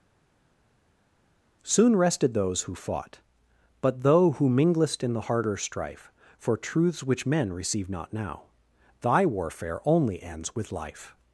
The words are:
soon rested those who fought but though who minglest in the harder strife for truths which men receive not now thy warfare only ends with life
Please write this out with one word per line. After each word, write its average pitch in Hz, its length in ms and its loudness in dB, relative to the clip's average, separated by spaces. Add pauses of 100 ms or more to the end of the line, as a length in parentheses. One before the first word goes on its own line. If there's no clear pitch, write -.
(1600)
soon 233 320 6
rested 175 360 2
those 95 300 0
who 95 120 -10
fought - 460 -8 (640)
but 127 180 0
though 156 320 6
who 139 160 2
minglest 156 560 2
in 120 80 -2
the 113 160 -4
harder 110 300 0
strife - 520 -10 (280)
for 117 180 0
truths 165 480 -2
which 127 220 -2
men 135 260 0
receive 92 380 -6
not 87 240 -8
now 101 300 -8 (580)
thy 143 240 2
warfare 87 580 -4
only 147 380 2
ends - 340 -12
with 107 160 -6
life 78 420 -10 (200)